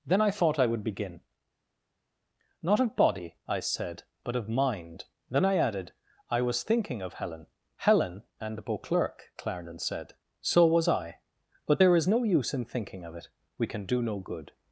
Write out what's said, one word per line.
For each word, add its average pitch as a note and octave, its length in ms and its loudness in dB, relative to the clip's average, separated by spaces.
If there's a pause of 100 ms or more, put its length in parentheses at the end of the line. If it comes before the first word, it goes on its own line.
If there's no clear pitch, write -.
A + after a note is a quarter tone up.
then F3+ 160 2
I G#3+ 100 4
thought D#3+ 280 2
I C3 60 6
would A2+ 180 0
begin. G2 380 -4 (1400)
'Not G3 180 2
of A#3+ 160 0
body,' F2+ 400 0 (120)
I G2+ 120 0
said, F2+ 440 -6 (200)
'but A#2+ 120 -4
of A2 140 -4
mind;' G#2+ 560 -2 (240)
then D3 160 2
I G3 100 2
added, G2+ 380 0 (360)
'I B2 120 0
was B2 220 -2
thinking G#3 380 0
of F#2 120 -6
Helen E2 320 -8 (320)
Helen A2 460 2 (180)
and A2 240 -6
Beauclerc,' - 720 -2
Clarendon F2 420 -8
said, - 360 -6 (260)
'So F3 240 6
was E3 240 4
I; E2+ 300 -2 (460)
but D3 140 2
there F3+ 180 6
is D#3 120 2
no A3+ 160 2
use F3 320 2
in B2 100 -2
thinking G2+ 400 -8
of E2 100 -10
it; E2+ 140 -12 (300)
we A2+ 80 0
can G#2 180 -8
do B2 160 0
no A2 180 -2
good. F2 340 -8 (180)